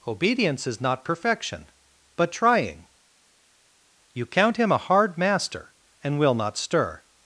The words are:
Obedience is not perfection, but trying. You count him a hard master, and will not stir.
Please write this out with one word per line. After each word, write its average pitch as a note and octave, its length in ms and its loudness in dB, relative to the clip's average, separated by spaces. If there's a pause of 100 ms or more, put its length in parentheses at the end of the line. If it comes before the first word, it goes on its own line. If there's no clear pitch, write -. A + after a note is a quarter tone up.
Obedience E3 580 -2
is A#2+ 160 -6
not B2+ 240 -2
perfection, E3 600 -4 (480)
but E3+ 160 0
trying. B2 560 0 (1300)
You B2 120 -6
count G#3 320 2
him A3+ 140 2
a C3+ 60 4
hard F#3+ 400 2
master, F#3 560 -4 (300)
and C#3+ 140 -2
will C#3+ 180 4
not G#2+ 220 -2
stir. G2+ 460 -2 (220)